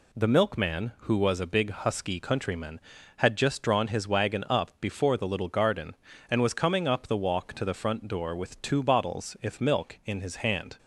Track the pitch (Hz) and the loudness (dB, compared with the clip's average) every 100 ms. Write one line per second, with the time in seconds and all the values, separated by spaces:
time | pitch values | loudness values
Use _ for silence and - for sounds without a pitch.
0 | _ 113 107 139 202 - 92 80 113 - | _ 0 4 6 4 0 -2 0 -6 -8
1 | - 107 98 92 87 110 107 98 117 - | -2 2 4 2 0 0 0 -2 -2 -2
2 | - 90 - 131 - 85 80 120 - - | -6 -6 -2 -2 -2 -6 -6 -12 -18 -20
3 | - - 120 107 135 - - 104 110 110 | -20 2 2 4 0 0 2 2 2 -2
4 | 98 98 104 101 - 123 85 _ 104 - | 0 2 2 0 0 0 0 _ -8 0
5 | 143 123 95 95 90 98 110 101 78 - | 2 2 0 -2 -2 2 2 0 -8 -16
6 | - - - 120 120 - 165 185 160 127 | -20 -20 0 2 2 2 0 2 0 -2
7 | - 107 95 90 - - 98 90 110 110 | 0 0 0 0 -4 -6 -4 -2 -4 -4
8 | 107 95 82 85 92 - - 143 131 127 | -6 -4 -4 -6 -8 -10 -2 0 4 2
9 | 90 - - - 107 - 127 117 - - | 2 -6 -10 -8 -8 -2 0 0 -2 -12
10 | - 101 92 - 113 87 - - | -8 -6 -8 -4 -2 -2 -6 -16